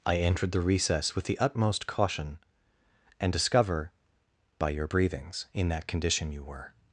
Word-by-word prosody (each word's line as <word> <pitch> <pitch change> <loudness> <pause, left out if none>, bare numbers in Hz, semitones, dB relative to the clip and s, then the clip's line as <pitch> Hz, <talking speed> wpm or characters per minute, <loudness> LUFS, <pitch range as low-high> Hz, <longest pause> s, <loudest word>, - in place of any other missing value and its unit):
"I 85 - +3
entered 90 +2 +1
the 95 -1 +1
recess 95 +1 +2
with - - -3
the - - -1
utmost 105 -3 +1
caution, 75 +1 -2 0.8
and 95 - +1
discover, 90 -2 +2 0.7
by 75 -2 0
your 75 +1 -4
breathings, 90 -1 -1
in 90 -4 0
that 80 -1 -4
condition 80 -2 0
you 70 -1 -10
were. 70 -2 -13
85 Hz, 155 wpm, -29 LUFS, 75-95 Hz, 0.8 s, I